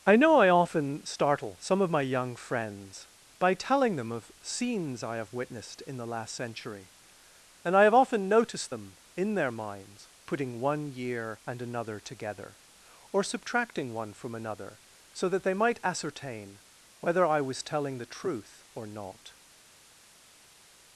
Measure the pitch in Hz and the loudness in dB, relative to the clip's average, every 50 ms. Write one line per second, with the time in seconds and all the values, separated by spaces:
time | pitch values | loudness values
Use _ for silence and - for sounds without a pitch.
0 | _ 190 202 233 294 320 320 269 202 185 175 175 175 - - 165 143 139 139 160 | _ 8 8 8 8 8 8 8 10 8 8 6 6 4 2 -2 0 0 -4 -6
1 | - - - - 165 143 143 - 135 107 92 - - - 190 196 196 170 170 147 | -8 -12 0 2 4 4 4 2 0 -10 -10 -10 -2 0 2 2 2 2 2 0
2 | 139 131 131 127 127 123 120 - - - 143 120 113 107 101 98 101 98 - - | 0 0 0 -2 -2 -4 -8 -10 -6 -4 -2 -2 -2 -4 -6 -10 -14 -16 -16 -20
3 | - - - - - - - - 180 185 190 185 - - 262 277 269 233 190 143 | -20 -20 -20 -20 -20 -20 -2 2 2 2 2 2 0 0 2 4 4 2 2 -2
4 | 113 113 117 117 - - - - - - - - 247 247 240 202 170 143 127 110 | -4 -4 -6 -8 -10 -12 -20 -16 -12 -10 -6 -4 -4 -2 -2 -2 -4 -4 -6 -6
5 | 127 113 117 113 110 98 120 123 127 - 127 113 95 - - - - - 135 123 | -6 -6 -6 -6 -8 -6 -6 -8 -6 -6 -8 -14 -12 -14 -16 -16 -14 -12 -10 -8
6 | 117 117 117 113 113 110 - - 131 117 113 - - 117 107 98 95 95 - - | -8 -6 -6 -8 -8 -8 -8 -8 -8 -8 -8 -12 -12 -12 -12 -14 -16 -20 -20 -20
7 | - - - - - - - - - - - - - 175 180 196 208 214 208 254 | -20 -20 -20 -20 -20 -20 -20 -20 -20 -20 -20 -6 -2 4 6 8 8 10 8 8
8 | 254 - 254 214 190 190 214 226 233 - - 170 - - 127 113 101 98 92 - | 6 6 2 -2 0 4 4 4 4 2 -4 -10 -8 -8 -8 -10 -10 -14 -20 -20
9 | - - - 175 185 214 214 190 151 127 117 113 110 104 101 98 98 98 101 104 | -20 -12 -4 -4 -2 0 0 0 0 0 -2 -4 -8 -8 -8 -12 -14 -18 -20 -20
10 | - - - - - - 165 156 139 127 120 117 123 143 151 151 151 147 127 127 | -20 -20 -20 -20 -8 -8 -4 -4 -4 -4 -4 -2 -2 -2 -2 -2 -6 -8 -8 -8
11 | 127 123 123 117 113 110 107 - - - 123 120 123 120 120 120 113 110 107 101 | -6 -4 -4 -4 -4 -6 -8 -10 -10 -10 -8 -8 -8 -6 -6 -6 -6 -6 -8 -10
12 | - - 131 101 117 107 104 - - - - - - - - - - - - - | -10 -14 -14 -10 -8 -8 -8 -8 -12 -16 -18 -20 -20 -20 -20 -20 -20 -20 -20 -20
13 | - - - 196 196 - - 220 - - - 240 240 - - - 143 123 113 113 | -14 -2 -2 0 0 0 -6 -8 -8 -2 -2 -2 -2 -2 -6 -6 -6 -6 -6 -6
14 | 110 104 98 - - 120 117 113 113 110 104 101 101 101 113 - - - - - | -8 -8 -10 -12 -10 -8 -8 -6 -6 -6 -8 -8 -10 -14 -14 -20 -20 -20 -20 -20
15 | - - - - 202 180 190 185 - 196 190 196 220 240 226 - - 185 170 - | -20 -18 -6 -4 -2 0 0 0 0 0 0 2 2 0 0 0 -4 -4 -4 -4
16 | - 151 - - - 139 117 107 101 98 101 104 - - - - - - - - | -8 -8 -8 -8 -12 -10 -10 -10 -12 -14 -18 -20 -20 -20 -20 -20 -20 -20 -18 -4
17 | - 170 170 185 180 156 156 151 139 131 127 - - - 156 151 143 139 135 123 | -2 0 2 4 4 4 4 2 0 -2 -4 -8 -8 -4 -4 -4 -2 -4 -6 -8
18 | 117 - - - - 190 151 107 95 - - - - - - 127 113 107 104 107 | -10 -12 -12 -6 -4 -4 -4 -4 -8 -14 -20 -20 -20 -16 -14 -12 -12 -10 -10 -10
19 | 101 92 95 - - - - - - - - - - - - - - - - - | -12 -12 -14 -16 -20 -20 -20 -20 -20 -20 -20 -20 -20 -20 -20 -20 -20 -20 -20 -20
20 | - - - - - - - - - - - - - - - - - - - | -20 -20 -20 -20 -20 -20 -20 -20 -20 -20 -20 -20 -20 -20 -20 -20 -20 -20 -20